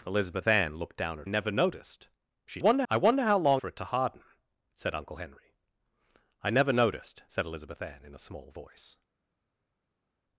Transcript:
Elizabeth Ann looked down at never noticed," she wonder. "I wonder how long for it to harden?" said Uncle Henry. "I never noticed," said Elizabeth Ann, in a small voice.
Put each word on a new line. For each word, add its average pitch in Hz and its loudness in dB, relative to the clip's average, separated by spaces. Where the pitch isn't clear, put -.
Elizabeth 92 0
Ann 90 4
looked 85 -6
down 82 -4
at 76 -10
never 104 0
noticed," - -2
she - -10
wonder. 240 2
"I 113 0
wonder 240 4
how 208 4
long 143 4
for 131 -2
it 87 -8
to 95 -6
harden?" 123 -2
said - -4
Uncle 76 -8
Henry. 78 -14
"I 101 -2
never 131 2
noticed," 113 0
said - -4
Elizabeth 78 -10
Ann, 71 -12
in 73 -18
a - -12
small 69 -14
voice. - -16